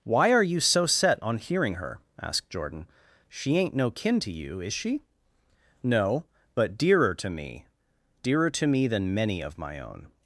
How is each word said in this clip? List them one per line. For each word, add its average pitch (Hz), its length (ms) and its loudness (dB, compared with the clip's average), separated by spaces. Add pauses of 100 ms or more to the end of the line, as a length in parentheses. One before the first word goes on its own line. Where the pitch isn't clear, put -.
"Why 143 280 2
are 240 120 6
you 175 160 0
so 175 280 2
set - 340 2
on 113 160 -2
hearing 135 380 -2
her?" 80 240 -8 (200)
asked - 300 -6
Jordan. 80 380 -8 (420)
"She - 280 0
ain't 185 180 0
no 127 160 2
kin 226 300 0
to 104 100 -6
you, 80 280 -8
is 92 140 -6
she?" 262 300 -4 (800)
"No, 120 420 2 (300)
but 107 200 2
dearer 151 380 4
to 95 160 -6
me 73 380 -10 (560)
dearer 156 280 2
to - 160 -2
me 135 200 4
than 98 260 0
many 104 280 0
of 73 180 -8
my 73 200 -8
own. 52 320 -14 (140)